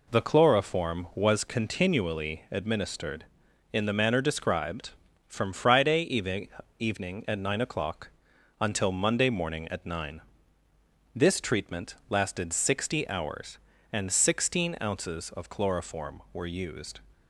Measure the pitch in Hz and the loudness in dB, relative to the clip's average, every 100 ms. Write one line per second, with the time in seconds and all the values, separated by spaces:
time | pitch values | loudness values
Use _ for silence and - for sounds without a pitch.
0 | _ 113 - 151 160 107 - 95 82 85 | _ 0 6 8 8 6 4 -2 -2 -4
1 | 87 - 104 107 - 123 107 - 185 151 | -6 2 4 4 0 -4 -4 0 2 2
2 | 87 80 78 80 - 107 98 110 90 - | 0 -2 -4 -8 -6 -6 -2 -2 -2 -6
3 | 78 73 - _ _ _ _ 110 104 104 | -8 -8 -14 _ _ _ _ -2 0 2
4 | 110 123 139 - - 85 80 95 - - | 4 4 0 0 0 0 -2 -8 -12 -20
5 | _ _ _ - 98 92 123 127 139 160 | _ _ _ -6 -6 2 6 6 6 2
6 | 165 120 92 95 - - - _ 113 104 | 0 -2 0 -4 -6 -16 -20 _ -4 -2
7 | 92 95 - 104 98 104 123 - 78 - | -6 -6 -4 -4 -2 -2 -2 -2 -4 -6
8 | - _ _ _ _ _ 107 98 104 92 | -16 _ _ _ _ _ 0 2 0 2
9 | 101 120 131 101 80 80 82 90 - 85 | 2 4 2 0 -4 -6 -8 -8 -6 -6
10 | 76 80 - _ _ _ _ _ _ _ | -6 -10 -20 _ _ _ _ _ _ _
11 | _ 110 160 - - 107 - 87 - - | _ 4 4 4 0 0 0 -8 -8 -16
12 | - 101 98 - 85 - - 139 - 151 | -2 0 0 -2 -4 0 0 0 0 -4
13 | - 95 76 - - - _ _ _ 113 | -4 -4 -4 -8 -14 -18 _ _ _ -6
14 | 95 - - 160 - 175 170 170 107 98 | -2 2 2 2 -2 -2 -2 -2 -4 -4
15 | - 82 - - 87 - 98 90 - 82 | -4 -6 -8 -12 -12 -2 0 0 -4 -8
16 | 73 76 - 87 87 87 87 - - - | -8 -10 -12 -8 -6 -4 -6 -8 -12 -16
17 | - _ | -20 _